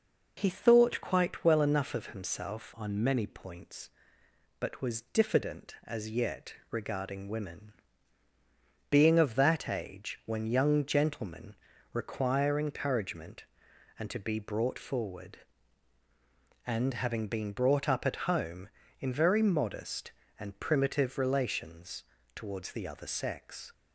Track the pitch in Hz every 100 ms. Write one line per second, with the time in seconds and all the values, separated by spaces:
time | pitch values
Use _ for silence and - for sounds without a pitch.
0 | _ _ _ - 196 - - 240 240 -
1 | - 180 180 - 170 156 147 147 131 117
2 | - 104 92 - 90 110 - - 107 101
3 | 120 131 101 - - 87 - - - _
4 | _ _ _ _ _ _ - - 127 113
5 | _ - 214 147 92 80 - - - 113
6 | 107 110 110 65 - - _ 117 104 98
7 | 98 98 98 110 95 85 107 - _ _
8 | _ _ _ _ _ _ _ _ _ 143
9 | 156 165 143 113 143 165 - 98 82 98
10 | - - - 110 110 123 147 147 143 143
11 | 151 - 101 82 92 - _ _ _ 120
12 | - - 127 135 143 147 151 - 143 123
13 | 98 82 85 - - _ _ - - -
14 | 110 110 98 107 104 107 123 - - 127
15 | 107 90 92 - - _ _ _ _ _
16 | _ _ _ _ _ _ - 113 131 120
17 | 127 113 107 113 104 101 127 143 - 131
18 | 135 - - 170 82 90 90 _ _ _
19 | 135 127 170 214 214 160 110 82 - -
20 | - - _ - 101 - - 143 135 -
21 | 131 - 131 135 123 - 80 82 90 -
22 | _ _ _ - 107 95 92 117 87 73
23 | - - 127 80 - - - _ _